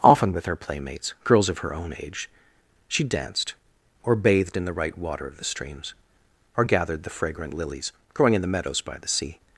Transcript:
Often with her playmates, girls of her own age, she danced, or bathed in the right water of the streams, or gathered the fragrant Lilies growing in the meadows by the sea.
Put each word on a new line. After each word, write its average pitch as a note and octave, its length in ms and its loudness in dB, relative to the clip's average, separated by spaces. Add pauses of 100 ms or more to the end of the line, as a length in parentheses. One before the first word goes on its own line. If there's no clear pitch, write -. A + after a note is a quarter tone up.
Often B2 300 6
with E2+ 140 -4
her F2 80 -2
playmates, C#2+ 580 -10 (100)
girls G#2 260 6
of F2 100 -6
her D#2 140 -6
own E2 260 -8
age, - 300 -10 (580)
she - 160 -2
danced, E2+ 500 -4 (500)
or A#2+ 120 4
bathed G2 420 4
in F#2 80 -2
the F2+ 80 -4
right D#2+ 260 -4
water D2 280 -6
of C2+ 100 -12
the - 80 -14
streams, - 500 -10 (640)
or A#2 80 2
gathered E2 400 2
the - 80 -10
fragrant D#2+ 420 -6
Lilies C#2+ 380 -6 (220)
growing B2+ 200 4
in G2 80 4
the F2+ 60 -2
meadows F2 340 -2
by - 160 -12
the - 120 -12
sea. - 300 -6 (200)